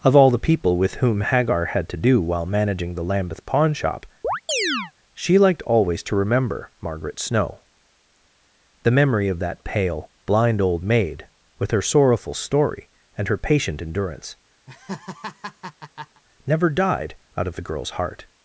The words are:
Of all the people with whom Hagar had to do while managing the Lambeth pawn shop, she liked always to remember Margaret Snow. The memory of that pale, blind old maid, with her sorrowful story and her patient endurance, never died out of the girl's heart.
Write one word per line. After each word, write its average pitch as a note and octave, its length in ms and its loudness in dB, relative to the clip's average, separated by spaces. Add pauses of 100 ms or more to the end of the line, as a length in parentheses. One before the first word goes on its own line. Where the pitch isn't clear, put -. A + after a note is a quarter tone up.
Of C3 120 4
all C3+ 160 8
the B2 80 0
people F#2 380 2
with F#2+ 180 0
whom A2 260 0
Hagar A#2 460 0
had F2 240 -4
to F2 80 -8
do A2+ 240 4
while E2+ 240 -2
managing F#2+ 480 -2
the E2+ 100 -6
Lambeth F#2 400 -4
pawn D3+ 300 2
shop, - 320 -4 (1080)
she - 240 2
liked F#3+ 260 4
always G2 400 2
to - 120 -4
remember G#2 560 0 (100)
Margaret D#2+ 380 -8
Snow. G#2+ 400 -2 (1200)
The A#2 100 2
memory B2 360 4
of F#2 100 -2
that F2 260 -6
pale, F2 460 -2 (160)
blind A2 360 2
old F2 220 2
maid, F#2 460 0 (320)
with G2+ 120 -2
her G#2 100 2
sorrowful B2 520 2
story - 540 -2 (300)
and G2+ 100 -4
her G#2 100 0
patient G2 440 0
endurance, E2+ 560 -8 (2000)
never D#3+ 220 2
died C#3+ 460 -2 (240)
out F2+ 100 -2
of E2 80 -8
the E2+ 100 -8
girl's D2 260 -6
heart. - 340 -8 (180)